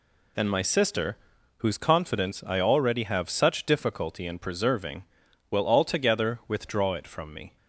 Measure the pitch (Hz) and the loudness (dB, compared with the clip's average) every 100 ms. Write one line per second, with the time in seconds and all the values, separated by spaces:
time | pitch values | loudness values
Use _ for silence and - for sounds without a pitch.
0 | _ _ _ - 104 95 92 - 202 - | _ _ _ -4 0 0 0 0 0 0
1 | 82 113 _ _ _ _ 113 - - 165 | -4 -6 _ _ _ _ -2 0 2 2
2 | 185 107 92 - 98 95 95 139 127 120 | 2 -2 -2 -4 -2 2 4 4 2 0
3 | 107 98 87 - 156 - - 147 110 - | 0 -2 -2 2 2 2 0 0 0 -2
4 | 82 - 87 87 95 87 113 120 87 - | -6 -4 -8 -6 -6 0 0 0 -4 -10
5 | - _ _ _ _ 101 95 120 160 160 | -16 _ _ _ _ -2 4 4 4 0
6 | 127 110 113 120 - 107 - 107 98 85 | 2 2 0 -4 -6 -6 -2 0 0 -2
7 | - - 76 76 71 _ | -8 -12 -12 -14 -16 _